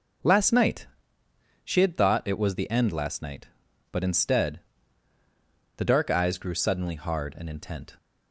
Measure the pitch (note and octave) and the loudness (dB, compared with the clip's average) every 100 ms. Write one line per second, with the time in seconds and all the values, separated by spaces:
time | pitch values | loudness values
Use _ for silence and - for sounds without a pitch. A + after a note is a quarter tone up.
0 | _ _ C3+ G3+ - A#3+ F3 - - _ | _ _ 2 4 4 2 2 -2 -16 _
1 | _ _ _ _ _ _ - - F#3 D#2+ | _ _ _ _ _ _ -2 2 2 4
2 | G2 G#2+ - G2 G#2 F#2+ - A#2+ A#2+ D#2+ | 4 4 0 0 0 0 -2 0 0 0
3 | D2 - D2 C#2 - _ _ _ _ F2+ | -4 -6 -8 -10 -14 _ _ _ _ -2
4 | F#2 F2+ - B2+ D#2 D2+ _ _ _ _ | 0 -2 0 0 0 -4 _ _ _ _
5 | _ _ _ _ _ _ _ - G2 C3+ | _ _ _ _ _ _ _ -6 2 2
6 | D#3 E2 F2+ - F2+ E2+ - F2+ F2 D#2 | 2 2 2 -2 -6 -2 -2 -2 -2 -4
7 | E2+ D#2+ D2 - D#2+ D2+ - D#2 C#2+ - | -4 -4 -4 -8 -8 -8 -8 -10 -10 -20
8 | _ _ _ | _ _ _